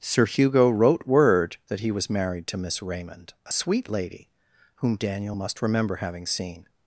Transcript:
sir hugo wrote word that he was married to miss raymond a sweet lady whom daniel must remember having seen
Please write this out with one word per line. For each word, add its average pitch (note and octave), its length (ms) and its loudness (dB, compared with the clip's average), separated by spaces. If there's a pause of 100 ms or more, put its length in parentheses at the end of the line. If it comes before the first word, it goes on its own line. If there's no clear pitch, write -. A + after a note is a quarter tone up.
sir - 220 2
hugo C3+ 460 4
wrote A#2 340 4
word B2 520 4 (100)
that G2 140 -6
he A2+ 100 -2
was G2+ 180 -4
married F#2 380 -2
to G2 100 -8
miss F2+ 240 -6
raymond F2+ 520 -10 (120)
a - 80 -8
sweet G#3+ 380 -2
lady F#2+ 400 -6 (460)
whom A#2 200 0
daniel G2+ 400 -6
must F#2+ 280 -8
remember A2 340 0
having F2 320 -8
seen F2 400 -8 (180)